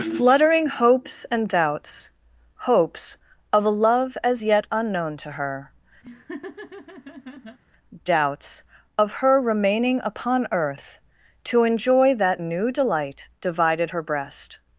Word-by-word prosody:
Fluttering 315 +1 +4
hopes 255 -2 +3
and 225 -2 -2
doubts 160 -6 0 0.5
hopes, - - 0 0.3
of 210 0 +4
a 210 -1 +1
love 245 +4 +2
as 245 -2 +1
yet 210 -1 +2
unknown 190 -9 -3
to 150 - -9
her: 140 -1 -8 2.3
doubts, 150 -5 0 0.4
of 210 0 +3
her 265 +3 +3
remaining 225 +2 0
upon 245 +3 -2
earth, 145 -5 -4 0.5
to 235 -1 +3
enjoy 255 +4 +3
that 185 -5 0
new 170 +9 -3
delight 155 - -3
divided 165 -2 0
her 170 -1 -6
breast. 145 -3 -4
210 Hz, 110 wpm, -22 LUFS, 165-250 Hz, 2.3 s, Fluttering